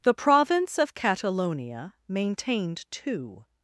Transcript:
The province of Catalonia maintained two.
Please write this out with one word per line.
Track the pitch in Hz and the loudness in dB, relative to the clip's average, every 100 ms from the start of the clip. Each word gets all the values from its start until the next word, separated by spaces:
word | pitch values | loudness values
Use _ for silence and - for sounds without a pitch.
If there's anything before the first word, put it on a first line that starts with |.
The | 254 | 2
province | 226 294 285 285 349 359 - | 2 6 6 6 2 2 0
of | 294 | -2
Catalonia | - 226 190 208 185 180 151 120 117 165 _ - | 0 0 0 -2 0 -2 -4 -8 -10 -12 _ -6
maintained | 190 202 202 - 233 175 165 - | -2 -2 -2 -2 -2 -2 -6 -10
two. | - 285 202 120 95 - _ | -10 -6 -6 -6 -14 -20 _